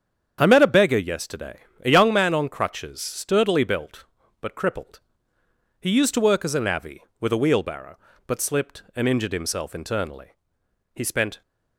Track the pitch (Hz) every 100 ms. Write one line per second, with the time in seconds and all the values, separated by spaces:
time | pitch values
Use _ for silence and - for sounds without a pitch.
0 | _ _ _ - 156 269 262 170 196 117
1 | 85 82 - 78 73 - _ _ 127 156
2 | 220 208 180 160 143 - 101 - 76 69
3 | - - - 202 214 165 107 92 73 -
4 | _ _ _ _ 110 - 196 - - -
5 | _ _ _ _ _ _ _ _ 185 226
6 | 285 247 214 196 160 143 104 85 78 67
7 | _ _ 113 113 147 120 80 73 67 -
8 | _ _ - 123 - 143 139 - _ -
9 | 123 127 107 90 82 92 76 - 80 110
10 | 82 69 64 _ _ _ _ _ _ -
11 | 117 117 107 - _ _ _